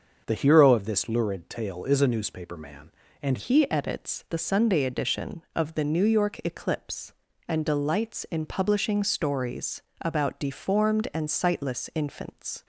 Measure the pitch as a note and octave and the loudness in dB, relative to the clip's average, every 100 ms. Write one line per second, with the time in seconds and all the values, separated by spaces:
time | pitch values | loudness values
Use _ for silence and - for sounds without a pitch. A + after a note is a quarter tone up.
0 | _ _ - A2 C3+ D#3+ C#3+ A#2 G2+ G2+ | _ _ -4 2 8 10 10 6 2 -4
1 | - A#2 G#2+ F#2+ D#2+ - G#2+ F2+ G#2 C#3 | 0 0 0 -2 -6 -6 -6 -4 0 2
2 | C#3 A2+ G#2+ F2+ F2 E2 D2 C#2+ C#2 _ | 4 2 -4 -8 -10 -10 -12 -16 -18 _
3 | _ _ C#3 A2 - C#4 D4 D#3 - - | _ _ -4 -4 2 2 4 0 -2 -6
4 | - - - E3 - G3 A#3 F3 C3 B2+ | -8 -10 -6 -6 -2 0 2 2 0 -2
5 | A#2+ - E2+ E3 _ - D#3 D#3 D3 E3 | -4 -4 -6 -10 _ -4 -2 -2 0 2
6 | G#3+ A3 G#3 - E3+ - - C#3+ - - | 2 2 0 -2 -8 -4 -4 -4 -6 -14
7 | - _ _ _ - D#3+ D3+ D3 C#3+ F#3 | -14 _ _ _ -4 -2 0 0 0 0
8 | A3+ - - D#3+ D#3 - F#3+ G#3 - G#3 | -2 -8 -6 -4 -4 -2 0 0 0 -2
9 | G3+ - D3 C#3 B2 C3+ - - _ _ | -2 -2 -2 -2 -2 -4 -8 -10 _ _
10 | E3+ D3+ D3 - C#3 - - G#3 G#3+ G#3+ | -4 0 -2 -2 -8 -4 0 2 2 0
11 | G#3+ E3 D3+ - F3+ F3 C#3 B2 - D#3 | -2 -4 -4 -2 0 0 -4 -4 -6 -4
12 | D3 - - _ - - | -4 -4 -12 _ -12 -12